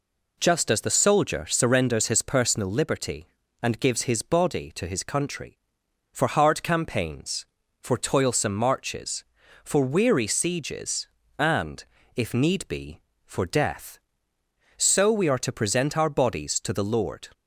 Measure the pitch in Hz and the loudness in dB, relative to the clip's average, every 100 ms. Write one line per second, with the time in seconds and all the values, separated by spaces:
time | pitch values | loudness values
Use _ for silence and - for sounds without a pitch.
0 | _ _ _ _ - 170 - 110 107 - | _ _ _ _ 2 2 0 0 0 2
1 | 202 202 135 71 76 - 123 127 127 113 | 4 4 2 -4 -4 0 4 4 4 0
2 | - 110 - 135 117 - 95 110 160 107 | 2 0 2 0 2 0 -2 -2 -2 -4
3 | - 76 - _ _ _ 120 110 131 117 | -6 -10 -12 _ _ _ -2 2 0 0
4 | - 113 - 170 180 90 71 - 87 92 | -2 -2 0 2 2 -2 -10 -10 -6 -6
5 | - 143 143 - - _ _ _ _ _ | -4 -4 -4 -8 -14 _ _ _ _ _
6 | _ - 127 - 151 156 - 170 160 113 | _ -2 0 4 4 4 -2 -2 0 -4
7 | 82 69 - - - _ _ _ - 123 | -4 -6 -8 -8 -10 _ _ _ -2 -2
8 | - 143 131 - 113 101 120 131 - - | 2 2 2 0 -2 0 0 0 -4 -8
9 | - - _ _ _ - - 151 131 160 | -8 -10 _ _ _ -20 -2 0 2 2
10 | 240 175 107 - 170 175 131 - - - | 4 2 2 0 0 -4 -6 -10 -6 -8
11 | - _ _ - 156 139 80 69 - _ | -8 _ _ -2 0 0 -2 -10 -18 _
12 | _ - 110 117 156 185 - 73 71 80 | _ -6 -2 2 2 0 -4 -8 -8 -16
13 | _ _ _ - 90 151 120 71 - - | _ _ _ -4 -2 0 0 -4 -16 -20
14 | _ _ _ _ _ _ _ - - - | _ _ _ _ _ _ _ -2 0 4
15 | 208 220 165 127 - - 107 123 143 160 | 4 4 2 2 -2 -2 0 2 0 0
16 | 156 143 123 82 73 - - 107 101 117 | 0 2 2 0 -4 -4 -4 -2 0 0
17 | 87 - - _ | -2 -6 -16 _